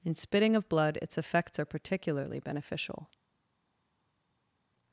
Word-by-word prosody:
In 165 -3 -1
spitting 210 +7 +4
of 215 -3 +2
blood 155 -1 +3
its 165 -1 -7
effects 170 +1 0
are 150 - 0
particularly 155 -2 -3
beneficial. 145 0 -6
160 Hz, 110 wpm, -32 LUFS, 150-185 Hz, -, spitting